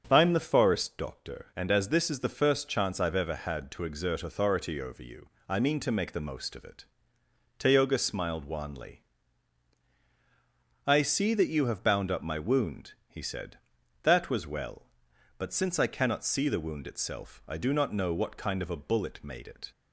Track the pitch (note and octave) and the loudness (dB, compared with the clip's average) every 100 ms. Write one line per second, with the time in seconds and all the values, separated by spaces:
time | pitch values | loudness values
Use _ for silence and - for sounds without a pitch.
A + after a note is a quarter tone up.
0 | - C3+ F3 E3+ - C3 G#2 F2 - - | 8 6 8 4 4 6 6 4 0 -6
1 | B1+ - - C2+ - - F#2 G2+ G2 D#3+ | -8 -8 -12 -12 -10 -6 2 2 4 0
2 | - C#3 - - D3 C#3 - - G2 F2+ | 0 -2 -4 2 2 2 -2 0 0 0
3 | F2 F#2 E2 D2+ - D#2 C#2 - E2+ D2 | 0 0 -2 -4 -4 -6 -6 -6 -6 -2
4 | F2 D#2+ G2 - G#2 F#2 - D2 B1+ - | -2 -2 -4 0 2 2 -2 -6 -8 -12
5 | B1 A1+ - _ - G2 C3+ D3+ B2 G#2+ | -16 -16 -20 _ -4 0 0 0 0 -2
6 | E2+ E2+ D2+ C2 - - G1+ - - _ | -2 -4 -6 -8 -10 -12 -16 -20 -20 _
7 | _ _ _ _ _ _ C3 C3+ C3+ C3 | _ _ _ _ _ _ 4 4 4 2
8 | - G2+ E2+ E2 C#2+ D#2 D2 C2+ G1+ - | 0 -2 -2 -4 -4 -6 -6 -10 -14 -18
9 | _ _ _ _ _ _ _ _ _ _ | _ _ _ _ _ _ _ _ _ _
10 | _ _ _ _ _ _ _ _ - D3 | _ _ _ _ _ _ _ _ 2 4
11 | C#3+ - G#3 G#3+ D#3+ D#3 B2+ G#2 A2 G2+ | 4 2 2 4 2 4 2 2 2 2
12 | F#2 F#2 E2 D#2 D#2+ C3+ F#2 A#1 - - | 2 -2 -2 -4 2 2 2 -4 -14 -20
13 | _ D#2+ D2 A#1+ G1+ - _ _ _ _ | _ -12 -8 -8 -10 -16 _ _ _ _
14 | - F3 - A#2+ D2+ D2 B1 G1+ _ _ | 2 2 2 -4 -2 -6 -6 -12 _ _
15 | _ _ _ _ F#2+ - F#3+ E3+ B2 - | _ _ _ _ -6 -2 -2 0 -2 0
16 | B2+ G#2+ - - C#3+ G2+ D#2+ D2 C2 - | 0 0 -2 -2 0 0 -2 -6 -8 -8
17 | - A#1 G#1+ - - D#2+ B2 D3 C#3+ G2+ | -6 -6 -10 -18 -8 -2 0 0 0 0
18 | F#2 E2+ G#2+ - G#2 F#2+ E2+ D#2+ - A2+ | 0 0 -2 -2 -4 -2 -4 -6 -2 -2
19 | E2 - C#2+ B1 A#1 - - _ _ | -2 -8 -12 -10 -12 -14 -16 _ _